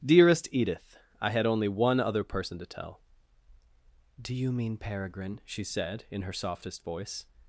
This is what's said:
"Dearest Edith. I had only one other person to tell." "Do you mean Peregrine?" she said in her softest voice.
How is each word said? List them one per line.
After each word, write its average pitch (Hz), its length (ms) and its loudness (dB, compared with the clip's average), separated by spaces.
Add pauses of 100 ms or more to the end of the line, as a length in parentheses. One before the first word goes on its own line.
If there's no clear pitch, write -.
"Dearest 170 480 8
Edith. 104 460 -2 (220)
I 104 100 -2
had 113 160 2
only 110 220 2
one 120 320 2
other 107 240 0
person 95 360 -6
to 85 60 -10
tell." - 360 -14 (1200)
"Do 120 140 -8
you 127 180 0
mean 113 260 -2
Peregrine?" 98 680 -6
she - 180 -8
said 95 460 -6
in 98 140 -6
her 92 100 -8
softest - 520 -8
voice. 85 420 -10 (220)